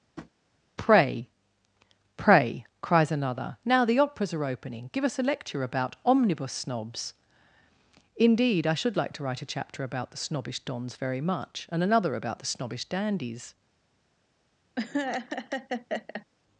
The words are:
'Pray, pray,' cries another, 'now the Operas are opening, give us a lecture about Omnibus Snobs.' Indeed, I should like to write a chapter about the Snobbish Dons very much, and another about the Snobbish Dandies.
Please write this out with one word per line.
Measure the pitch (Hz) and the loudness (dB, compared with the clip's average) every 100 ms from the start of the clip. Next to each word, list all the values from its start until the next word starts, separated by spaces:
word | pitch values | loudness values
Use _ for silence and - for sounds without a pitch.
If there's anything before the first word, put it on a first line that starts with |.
| _ - - _ _ _ _ - | _ -20 -20 _ _ _ _ -6
'Pray, | - 208 131 120 123 _ _ _ _ _ _ _ _ | 6 8 8 -2 -8 _ _ _ _ _ _ _ _
pray,' | - - 175 120 135 - _ | 0 8 8 6 -4 -12 _
cries | - 170 156 | 2 4 4
another, | 147 135 123 117 120 | 0 -2 -4 -8 -6
'now | 233 254 | 2 2
the | 233 240 | 4 4
Operas | 285 - 202 | 2 0 -4
are | 160 | -2
opening, | 139 127 135 117 123 | -4 -4 -8 -10 -6
give | 269 | -2
us | 269 - | -2 0
a | |
lecture | 254 294 - 143 | -2 -2 -6 -4
about | 127 131 127 - | -2 -2 -2 -2
Omnibus | 240 269 233 156 131 | 2 4 4 0 -4
Snobs.' | - - 120 110 117 - _ _ _ _ _ _ _ _ - _ | -8 -6 -6 -8 -10 -12 _ _ _ _ _ _ _ _ -20 _
Indeed, | - 233 220 247 185 | 2 4 6 4 2
I | 160 | 0
should | 160 - | 0 0
like | 190 147 | -2 -4
to | - | -6
write | 139 123 | -6 -6
a | |
chapter | 139 143 - - | -6 -8 -8 -8
about | 131 131 123 | -6 -6 -8
the | - | -10
Snobbish | - 151 120 127 | -6 -6 -6 -8
Dons | - 123 123 | -8 -6 -8
very | - 131 127 | -6 -6 -2
much, | 160 170 - - - | -2 -4 -6 -12 -6
and | 165 | -2
another | 185 226 175 | 2 2 2
about | 117 120 - | -2 -4 -6
the | |
Snobbish | - - 120 120 | -8 -6 -6 -8
Dandies. | - 180 214 196 120 117 - _ _ _ _ _ _ _ _ _ _ _ _ - 220 285 269 - 233 - - 269 262 240 - 208 - - - _ _ | -6 -4 -2 -4 -4 -10 -14 _ _ _ _ _ _ _ _ _ _ _ _ -8 -4 -4 -2 -6 -6 -10 -8 -10 -6 -8 -6 -8 -8 -14 -14 _ _